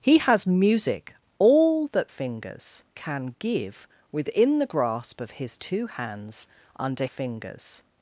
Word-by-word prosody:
He 295 +5 +8
has 235 -10 +4
music, 200 +4 +3 0.2
all 315 +1 +7
that - - +1
fingers 120 -5 -7
can 135 -5 -7
give, 210 - -4 0.2
within 220 - +3
the 285 - +2
grasp 120 - -2
of 115 - -9
his 125 -5 -7
two 200 - -3
hands, 110 - -8 0.3
under 130 0 -2
fingers. 125 -3 -7
140 Hz, 125 wpm, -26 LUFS, -, 0.3 s, He